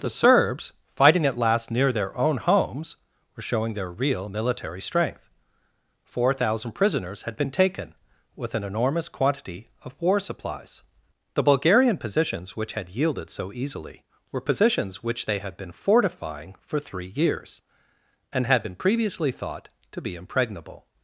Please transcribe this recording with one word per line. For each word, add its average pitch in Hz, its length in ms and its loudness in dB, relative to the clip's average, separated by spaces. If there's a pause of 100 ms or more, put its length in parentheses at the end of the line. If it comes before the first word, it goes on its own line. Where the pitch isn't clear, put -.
The 135 80 -4
Serbs, 147 600 4 (160)
fighting 156 400 6
at 131 100 0
last 113 320 2
near 131 220 4
their 104 260 -2
own 139 200 2
homes, 151 580 0 (400)
were 113 80 -10
showing 113 320 0
their 95 160 -4
real 101 380 -2
military 104 520 -4
strength. 143 480 -2 (760)
Four 127 280 0
thousand 113 380 -2
prisoners 107 520 -2
had 113 120 -8
been 139 160 -2
taken, 185 440 0 (380)
with 120 220 -6
an 101 80 0
enormous 123 460 -2
quantity 131 580 -2 (160)
of - 160 -14
war 185 220 2
supplies. - 640 -10 (500)
The 139 100 2
Bulgarian 185 540 6
positions 101 600 -2
which 107 180 -6
had 87 160 -6
yielded 107 380 -2
so 98 240 -6
easily 120 520 -8 (260)
were 135 220 -2
positions 131 500 2
which 117 240 -2
they 104 140 0
had 95 160 -8
been 90 160 -10
fortifying 95 880 0
for - 180 -4
three 92 340 -6
years, 127 500 -2 (720)
and 127 140 0
had 120 180 4
been 95 140 -8
previously 190 560 -2
thought 82 380 -8 (240)
to 170 80 -10
be 98 160 -6
impregnable. 90 680 -6 (160)